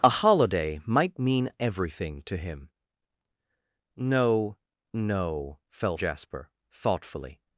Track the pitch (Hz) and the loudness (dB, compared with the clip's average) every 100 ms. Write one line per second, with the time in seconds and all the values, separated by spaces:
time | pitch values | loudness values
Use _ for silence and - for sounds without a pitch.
0 | 127 - 214 196 113 92 78 76 113 123 | 4 6 4 6 4 2 -2 -6 0 2
1 | 180 156 127 131 127 _ 120 95 87 - | 2 -2 0 0 -2 _ -4 -2 -6 -4
2 | 80 71 - 92 87 71 67 _ _ _ | -8 -8 -8 -8 -6 -10 -14 _ _ _
3 | _ _ _ _ _ _ _ _ _ - | _ _ _ _ _ _ _ _ _ -6
4 | 127 131 120 110 107 107 _ _ _ 113 | 0 4 4 4 0 -6 _ _ _ -4
5 | 107 98 87 78 69 71 _ - 104 85 | 0 0 -2 -4 -8 -12 _ -4 -4 -2
6 | 90 71 - 67 65 _ _ - 117 90 | -4 -6 -12 -14 -14 _ _ -6 -2 -2
7 | - 76 67 - _ | -6 -12 -12 -16 _